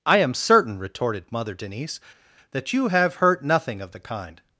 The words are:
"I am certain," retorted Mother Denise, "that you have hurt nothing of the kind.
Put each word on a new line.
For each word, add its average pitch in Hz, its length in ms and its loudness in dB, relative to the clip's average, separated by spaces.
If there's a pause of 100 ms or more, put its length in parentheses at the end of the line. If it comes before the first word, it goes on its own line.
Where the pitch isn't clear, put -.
"I 170 120 4
am 143 160 2
certain," 127 460 2
retorted 98 520 -6
Mother 113 240 -6
Denise, 107 460 -10 (520)
"that - 220 -4
you 254 160 0
have 180 280 2
hurt 180 260 2
nothing 143 380 0
of 95 100 -10
the 92 120 -18
kind. 90 380 -10 (200)